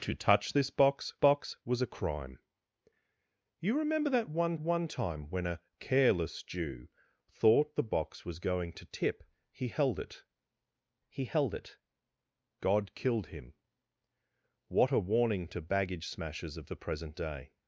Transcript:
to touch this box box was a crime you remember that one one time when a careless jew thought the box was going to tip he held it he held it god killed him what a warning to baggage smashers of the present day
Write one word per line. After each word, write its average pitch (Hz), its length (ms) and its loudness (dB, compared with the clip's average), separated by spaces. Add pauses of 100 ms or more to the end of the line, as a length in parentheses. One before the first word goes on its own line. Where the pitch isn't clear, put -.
to - 140 -2
touch - 380 2
this 143 180 2
box - 440 2
box - 500 2
was 120 160 0
a 123 60 0
crime 73 540 -4 (1200)
you 220 180 0
remember 302 300 0
that 240 200 0
one 170 300 0
one 170 300 0
time 78 400 -2
when 90 180 0
a 87 140 -2 (200)
careless 117 640 2
jew 71 420 -6 (420)
thought - 460 4
the 147 80 2
box 82 420 -2
was 82 140 -4
going 90 340 -2
to - 120 -14
tip - 400 -4 (260)
he - 160 -6
held 131 320 0
it - 240 -10 (840)
he 139 140 -4
held 135 300 0
it - 220 -10 (840)
god 101 360 0
killed 117 340 -2
him 69 240 -12 (1120)
what 113 240 4
a 127 80 4
warning 104 500 2
to 87 120 -4
baggage 92 480 -2
smashers 80 480 -6
of 76 100 -8
the 87 80 -8
present 78 400 -6
day 76 380 -6 (140)